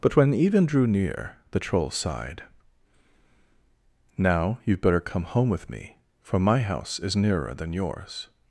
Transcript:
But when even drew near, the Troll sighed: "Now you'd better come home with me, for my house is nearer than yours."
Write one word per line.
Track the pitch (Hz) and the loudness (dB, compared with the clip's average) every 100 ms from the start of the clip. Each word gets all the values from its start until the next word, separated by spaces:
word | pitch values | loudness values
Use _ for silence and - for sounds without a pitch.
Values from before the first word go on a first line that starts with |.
But | - | 4
when | 151 143 | 4 4
even | 117 185 208 | 4 2 4
drew | 165 143 123 | 4 4 4
near, | 98 95 - - - _ | 2 0 -4 -10 -16 _
the | - | -6
Troll | - 95 71 | 0 0 0
sighed: | - 92 64 58 - - - _ _ _ _ _ _ _ _ _ _ _ _ _ _ _ - | -4 -6 -6 -10 -12 -18 -20 _ _ _ _ _ _ _ _ _ _ _ _ _ _ _ -2
"Now | 92 85 87 120 | 2 2 0 -2
you'd | - 92 | -2 2
better | 92 87 | 4 2
come | - 95 | 0 -6
home | 85 117 127 | -2 0 0
with | 87 - | -2 -6
me, | 55 - _ _ _ | -14 -16 _ _ _
for | - 95 | -4 0
my | 95 123 | 2 2
house | 104 78 - - | 0 -6 -8 -8
is | 95 | -4
nearer | 98 104 92 62 | 0 2 0 -4
than | 64 80 | -8 -6
yours." | 87 90 - - - - _ _ | -4 -6 -6 -12 -14 -16 _ _